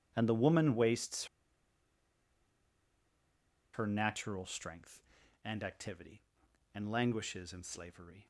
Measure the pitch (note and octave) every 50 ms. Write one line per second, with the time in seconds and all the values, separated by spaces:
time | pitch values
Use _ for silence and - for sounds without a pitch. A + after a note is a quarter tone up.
0 | _ _ _ A#2 A#2 A2+ A#2 A2+ A#2+ D3+ E3+ E3 D#3+ D3+ A2+ A#2 A#2 A2+ A#2 A#2
1 | - - - - - - _ _ _ _ _ _ _ _ _ _ _ _ _ _
2 | _ _ _ _ _ _ _ _ _ _ _ _ _ _ _ _ _ _ _ _
3 | _ _ _ _ _ _ _ _ _ _ _ _ _ _ - - A2 G#2 G2+ G#2
4 | G#2+ G#2+ G#2 - - A#2 G2+ F#2 F#2 - - - - F2 E2+ E2+ - - - -
5 | _ _ _ _ _ _ _ _ _ G#2+ A2 G#2 G#2 F#2+ - _ - A2 F#2 E2+
6 | E2 D#2+ F#2+ - _ _ _ _ _ _ _ _ _ _ _ G2+ G#2 G#2 A2 A#2
7 | B2 A#2+ A2+ A2 G#2 - - F#2+ F2+ F2 - F2+ F2+ - - F#2 F2 F2 - -
8 | F2 F2 E2+ G2+ G#2+